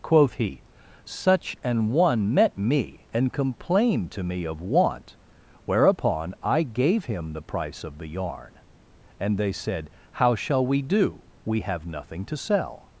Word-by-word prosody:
Quoth 150 -5 +6
he, 100 - -4 0.4
"Such 185 0 +1
an 115 -3 +1
one 120 - +3
met 215 +6 +4
me 120 +6 -1
and 125 +2 +1
complained 160 - +1
to 95 - -5
me 90 -1 -4
of 80 -1 -6
want; 90 - +1 0.5
whereupon 80 +3 +3
I 160 +3 +2
gave 150 - +1
him 85 -9 -5
the 80 - -8
price - - -6
of 75 -2 -10
the 80 - -10
yarn." 90 +3 -7 0.6
And 100 0 0
they 105 -1 0
said, - - -5 0.2
"How 125 -1 +4
shall 130 +3 +1
we 140 +2 +2
do? 190 +9 +1 0.2
We 110 0 0
have 90 -5 -5
nothing 85 +3 -8
to 150 +4 -6
sell." 205 +5 -2
115 Hz, 155 wpm, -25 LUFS, 90-145 Hz, 0.6 s, Quoth